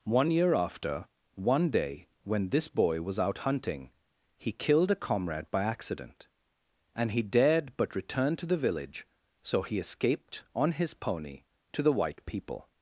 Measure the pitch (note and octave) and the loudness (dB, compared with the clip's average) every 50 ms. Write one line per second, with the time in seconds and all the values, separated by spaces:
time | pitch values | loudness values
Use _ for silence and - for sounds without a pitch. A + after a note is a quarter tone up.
0 | _ G#2+ A2+ B2 C#3 E3 E3 E3 F3 F3+ D#3 G2+ F2 F2 - - - D2+ C#2+ D#2 | _ 2 2 4 4 4 4 4 4 4 4 2 2 -2 -4 -6 -4 -4 -4 -4
1 | - _ _ _ _ _ _ - F#2+ A2+ C3 D3+ F3+ D#3+ A#2 F#2+ D2+ C#2 C#2+ D#2 | -6 _ _ _ _ _ _ -2 0 2 2 4 2 2 2 0 0 0 -6 -12
2 | - _ _ _ _ G2+ G#2+ G#2 G2 F#2 A2+ D3+ - - _ A2+ G2+ E2+ D#2+ E2 | -16 _ _ _ _ -2 0 0 0 0 0 0 -2 0 _ 2 2 2 2 0
3 | E2+ F#2+ F#2+ G#2 F2+ G2 G2 - - C3+ C#3 C3 - - D#2 C#2 C2 C2 _ _ | -2 -4 -2 0 0 -2 -2 -2 -2 -2 -2 -2 -2 -4 -6 -6 -10 -16 _ _
4 | _ _ _ _ _ _ _ _ - A#2 - - - - D3 D#3 F3+ F3+ G2+ - | _ _ _ _ _ _ _ _ -6 -6 -4 -2 2 4 4 4 4 2 0 -2
5 | - - A#2 G2+ F#2 E2+ D#2 D#2 D#2 _ - F#2+ G2 A2 A#2 - - - F#2+ D2 | 0 -2 -2 0 0 -2 -4 -4 -4 _ -2 0 0 0 -2 -2 -4 -6 -4 -6
6 | C2 A#1 - _ - _ _ _ _ _ _ _ _ _ _ _ _ _ _ - | -8 -14 -16 _ -20 _ _ _ _ _ _ _ _ _ _ _ _ _ _ -2
7 | A#2+ A2+ G2+ A#2+ A2 G2+ A2 A#2+ C3 D3 D#3+ E3 D3+ C3+ - - A2 - - G2 | -2 0 0 -2 -2 2 4 4 6 6 4 2 0 -4 -2 -4 -4 -2 -2 -8
8 | - - - C3 C3 C#3+ E3 - - E3 F#3 E3 C3+ G#2+ F2 D2+ C#2+ C#2 - - | -6 -4 -2 0 0 0 0 -2 -2 -2 -2 0 0 0 0 -2 -6 -8 -12 -16
9 | - _ _ _ _ _ _ _ _ - - G2 F#2+ - G#2+ G2 F2 - - _ | -16 _ _ _ _ _ _ _ _ 0 0 0 0 0 -2 -2 0 -2 -2 _
10 | - A#2 C#3+ - _ _ - - - _ _ A2+ C3+ E3 D#3 C#3+ F3 D3+ - _ | 2 2 2 0 _ _ -14 -14 -14 _ _ 0 0 0 0 -2 -4 -4 -4 _
11 | - A#2+ F#2 D#2+ D2+ C#2+ C#2 - _ _ _ _ _ _ - - C#3+ D3+ C#3 G#2+ | -4 -4 -2 -2 -6 -10 -12 -14 _ _ _ _ _ _ -6 2 2 4 4 4
12 | E2 D#2 D2 - _ - - G2 - - A#1+ G1+ - _ _ _ | 0 0 -2 -8 _ -6 -6 -6 -6 -6 -10 -10 -10 _ _ _